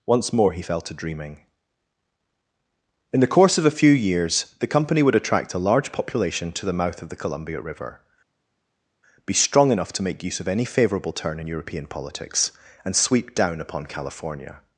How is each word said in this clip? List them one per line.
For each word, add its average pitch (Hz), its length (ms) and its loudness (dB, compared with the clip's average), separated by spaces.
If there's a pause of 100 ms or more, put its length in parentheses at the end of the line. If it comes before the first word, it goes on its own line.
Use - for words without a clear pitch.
Once 117 260 2
more 107 180 4
he 87 120 -8
fell 85 200 -4
to - 140 -12
dreaming. 76 460 -10 (1700)
In 131 80 4
the 127 60 8
course 180 320 6
of 160 60 0
a 151 160 2
few 151 100 8
years 92 720 2
the 117 60 0
Company 151 360 2
would 123 140 4
attract - 380 0
a 90 100 -2
large 117 260 2
population 87 640 -4
to - 140 -6
the 92 60 -2
mouth 87 300 -4
of 82 60 -14
the 85 80 -10
Columbia 78 440 -8
River, 64 440 -12 (1200)
be 98 100 -4
strong 143 380 4
enough 90 220 -2
to - 80 -4
make 90 200 -4
use 92 160 -6
of 87 100 -6
any 110 180 -2
favorable 95 460 0
turn 80 280 -6
in 80 80 -10
European 80 400 -8
politics - 680 -6 (320)
and 95 120 -4
sweep - 380 0
down 85 280 0
upon 76 240 -8
California. 73 760 -10 (140)